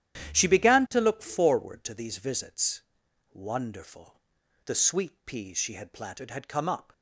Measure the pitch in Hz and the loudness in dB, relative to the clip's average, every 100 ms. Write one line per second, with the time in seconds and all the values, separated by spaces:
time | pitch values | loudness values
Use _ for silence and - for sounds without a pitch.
0 | _ - - - 180 185 226 262 262 247 | _ -14 -2 0 4 6 8 6 4 4
1 | 220 214 - - 165 120 95 95 - 107 | 2 0 -8 4 4 4 0 -14 -12 -10
2 | 113 104 127 120 - - - - _ _ | -8 -6 -4 -4 -6 -2 -2 -2 _ _
3 | _ _ _ 95 98 123 120 98 - - | _ _ _ -14 -6 -4 -4 -10 -16 -20
4 | 85 _ _ _ _ _ - 120 - 180 | -20 _ _ _ _ _ -4 2 2 2
5 | 190 _ - 123 95 87 - 95 - - | -4 _ -10 -10 -6 -6 -6 -8 -14 -12
6 | 104 - 113 127 - 147 160 165 - _ | -12 -10 -10 -10 -4 -4 -2 -4 -8 _